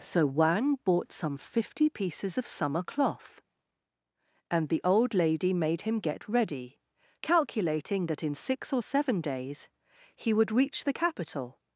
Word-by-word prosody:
So 170 Hz, -4 st, +2 dB
Wang 165 Hz, -, +3 dB
bought 180 Hz, -2 st, +2 dB
some 150 Hz, -4 st, -4 dB
fifty 230 Hz, -, 0 dB
pieces 195 Hz, -, -4 dB
of 255 Hz, -, -2 dB
summer 150 Hz, +2 st, -1 dB
cloth; 280 Hz, +10 st, -2 dB, 1.1 s
and 165 Hz, -2 st, +1 dB
the 160 Hz, -, 0 dB
old 215 Hz, +7 st, +4 dB
lady 175 Hz, 0 st, +2 dB
made 165 Hz, -1 st, 0 dB
him 225 Hz, +1 st, 0 dB
get 155 Hz, -7 st, -4 dB
ready, 150 Hz, -, -1 dB, 0.4 s
calculating 195 Hz, -, +1 dB
that 160 Hz, 0 st, -4 dB
in 150 Hz, -1 st, -1 dB
six 260 Hz, -, -4 dB
or 255 Hz, -, +3 dB
seven 255 Hz, -, 0 dB
days 135 Hz, -1 st, -6 dB, 0.4 s
he 225 Hz, -3 st, 0 dB
would 220 Hz, 0 st, +4 dB
reach 265 Hz, +5 st, +2 dB
the 280 Hz, -, +1 dB
capital. 160 Hz, -, -3 dB
180 Hz, 150 wpm, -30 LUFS, 155-235 Hz, 1.1 s, old